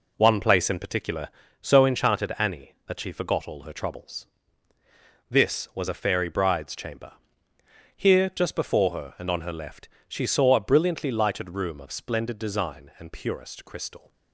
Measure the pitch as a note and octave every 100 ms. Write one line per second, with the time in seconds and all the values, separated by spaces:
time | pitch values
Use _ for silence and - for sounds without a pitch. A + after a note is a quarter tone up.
0 | _ _ A2 G#2+ A2 F#2+ - F2+ - A2
1 | - D#2+ D2+ _ _ _ - C#3 C3+ B2
2 | B2 G#2 G2 - G#2+ D#2 C#2 _ - F#2
3 | F#2+ - F2+ F2+ F2 D2+ C#2 - F2+ C#2+
4 | - - - _ _ _ _ _ _ _
5 | _ _ _ B2 A#2 - - - F#2 F2
6 | G2+ F2+ F2 G2 F#2+ E2+ D#2 - D#2+ D2
7 | - _ _ _ _ _ _ - _ _
8 | G3 F#3 F#3+ - F3+ - - A2+ F#2 E2
9 | C#2 - F2+ F2 E2 E2 D2 - - _
10 | _ - B2+ - C3 A#2+ G2+ C#3+ F3 D#3+
11 | C#3+ A2+ G#2+ - F2+ F#2 F2+ D2 C#2 -
12 | - A2+ A2+ G#2+ A2 G2+ E2+ C#2+ C#2+ -
13 | E2 - A#2+ D#2 B1 - - F2+ - -
14 | _ _ _